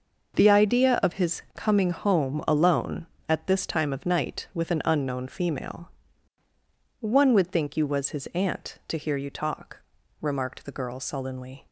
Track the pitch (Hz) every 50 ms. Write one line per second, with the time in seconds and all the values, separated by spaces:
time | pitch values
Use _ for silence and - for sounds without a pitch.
0 | _ _ _ _ _ _ _ - 202 208 202 208 214 202 240 247 254 262 254 -
1 | - 208 - - 185 170 - - - - _ - - 214 208 202 190 175 175 -
2 | - 202 190 170 139 131 135 151 - - 151 147 165 180 160 123 - - 156 156
3 | 160 - _ _ _ - 160 160 - - 190 190 - - - 165 156 147 135 -
4 | - 175 180 160 127 - - - - - _ 165 165 - 180 156 - - 160 147
5 | 135 131 127 127 127 127 - - 180 175 151 107 110 - - - 170 - - _
6 | _ _ _ _ _ _ _ _ _ _ _ _ _ _ _ _ _ _ _ _
7 | - 208 226 277 285 269 240 202 175 - - 170 147 143 - 160 151 139 143 139
8 | 139 - - 143 - - - 175 202 180 - - _ - - - _ - - 151
9 | - 156 147 139 139 143 - - 160 156 - - - _ - - _ _ _ _
10 | _ _ _ _ - 151 143 139 131 127 - - - - 135 - 131 123 123 131
11 | - - - 139 131 131 131 127 127 127 131 139 - _